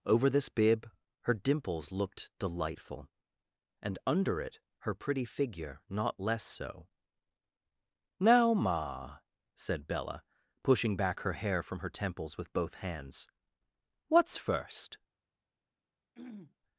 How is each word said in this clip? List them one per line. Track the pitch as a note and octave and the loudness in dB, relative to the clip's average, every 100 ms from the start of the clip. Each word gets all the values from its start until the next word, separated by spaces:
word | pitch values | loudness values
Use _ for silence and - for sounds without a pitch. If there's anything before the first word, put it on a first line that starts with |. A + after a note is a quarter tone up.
Over | - A2+ C3+ | 4 4 4
this | C#3 - | 2 0
bib | - G#2+ A2+ A2 _ _ _ | 2 4 4 -2 _ _ _
her | - | -2
dimples | A2+ C3 D3+ G2+ E2 D2+ | 0 2 0 0 -4 -4
looked | F#2+ G2 - - _ | -2 -2 -4 -14 _
delightful, | F#2+ F2 D#2+ D#2 - - D2+ _ _ _ _ _ _ _ | -4 0 -2 -4 -10 -12 -12 _ _ _ _ _ _ _
and | G#2+ F#2+ - | -6 -4 0
under | E3 D#3+ E2+ | 2 2 0
it | C2+ - _ _ | -4 -10 _ _
her | A#2 | -6
pretty | G2+ - C3+ | -4 -2 -2
figure | A#2+ - C3+ F2 D2+ C#2 _ | -2 -2 -2 -2 -8 -10 _
not | G2 A2+ - | -2 -2 -2
less | G2+ A2+ | -2 0
so. | - - C2+ D#2+ - _ _ _ _ _ _ _ _ _ _ _ _ _ | -2 -4 -6 -10 -18 _ _ _ _ _ _ _ _ _ _ _ _ _
'Now, | G3+ A#3+ A#3 | 6 8 6
Ma,' | A3 G2+ E2+ D2 C2 C2 D2 _ _ _ | 4 2 2 -2 -6 -10 -14 _ _ _
said | - - E2 C#2+ | -6 -2 -2 -2
Bella, | E2 - - _ _ _ _ | -4 -2 -8 _ _ _ _
pushing | - B2 A2+ G2 | 2 2 2 0
back | F#2+ - | 0 0
her | G2 | -4
hair | E2+ G#2 F2+ | -2 0 0
from | - F2+ | -2 -6
her | F2+ | -6
temples | - G2 F2 D#2+ | -4 -4 -4 -8
with | - F2 | -6 -4
both | F#2 E2+ - | -2 -2 -4
hands, | F#2+ D#2+ C2+ - - _ _ _ _ _ _ _ _ | -8 -8 -8 -10 -12 _ _ _ _ _ _ _ _
'what's | E4 - - | 4 4 -2
first? | - E2 - - - - _ _ _ _ _ _ _ _ _ _ _ A#3+ B3 G#3+ D3+ _ _ | 0 -2 -2 -8 -8 -10 _ _ _ _ _ _ _ _ _ _ _ -18 -16 -16 -18 _ _